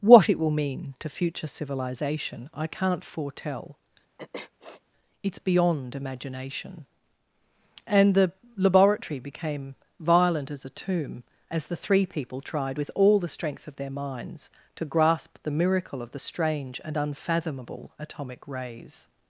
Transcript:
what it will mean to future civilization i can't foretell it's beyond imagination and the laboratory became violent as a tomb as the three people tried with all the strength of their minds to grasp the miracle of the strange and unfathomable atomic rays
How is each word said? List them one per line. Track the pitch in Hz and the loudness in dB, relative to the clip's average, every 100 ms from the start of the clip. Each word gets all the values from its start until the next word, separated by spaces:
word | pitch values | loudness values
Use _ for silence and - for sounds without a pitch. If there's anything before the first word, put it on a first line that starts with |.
what | 202 233 175 | 12 10 10
it | 170 | 2
will | 160 | 2
mean | 151 143 131 139 - | 0 -2 -6 -10 -10
to | 151 | -12
future | - 175 - | -2 -4 -2
civilization | 156 - 139 135 127 127 147 156 - 123 123 | -10 -8 -6 -4 -6 -4 -4 -4 -6 -10 -12
i | - | -6
can't | 156 - 190 175 | -6 -2 -2 -2
foretell | - - 143 - 156 127 - - _ _ _ _ - - - _ - - _ _ _ _ | -6 -8 -8 -8 -8 -8 -10 -18 _ _ _ _ -14 -14 -16 _ -20 -20 _ _ _ _
it's | 196 - | -6 -4
beyond | - 175 175 156 127 | 0 2 2 0 -4
imagination | 139 135 131 135 131 135 - - 175 143 _ _ _ _ _ _ _ _ - - | -8 -8 -8 -8 -8 -10 -10 -12 -16 -18 _ _ _ _ _ _ _ _ -20 2
and | 202 202 190 | 6 6 6
the | 185 _ - 202 | 2 _ -16 0
laboratory | 190 185 196 208 - 139 | 6 8 6 4 -4 -8
became | 139 - 156 147 135 131 _ _ | -8 -8 -6 -6 -8 -14 _ _
violent | 165 170 180 160 139 | 4 6 6 2 -4
as | 147 139 | -8 -8
a | |
tomb | - - 180 131 123 - _ _ | -10 -2 -2 -2 -8 -14 _ _
as | 165 - | -4 -4
the | 170 | -8
three | - 196 190 | 2 4 4
people | 160 131 127 | -2 -6 -8
tried | - 151 135 135 | -6 -4 -2 -4
with | 147 | -4
all | - 196 208 | 4 4 4
the | 175 | 0
strength | - 156 139 - | -4 -6 -6 -14
of | - | -8
their | 139 | -6
minds | 139 143 131 - 143 - _ _ - | -4 -6 -6 -8 -12 -16 _ _ -8
to | 156 | -2
grasp | 165 156 165 - - | 2 4 2 -4 -10
the | - | -4
miracle | 147 180 185 180 131 | 0 2 0 -2 -10
of | 117 | -8
the | 135 | -8
strange | - - 160 151 131 127 | -8 -2 -2 -2 -6 -10
and | 160 151 | -6 -4
unfathomable | 147 143 - 170 170 135 117 110 127 - | -4 -4 -2 -2 -2 -8 -10 -12 -12 -14
atomic | 151 - 131 127 - | -14 -10 -10 -10 -10
rays | 131 127 117 139 - - _ | -8 -8 -12 -16 -18 -20 _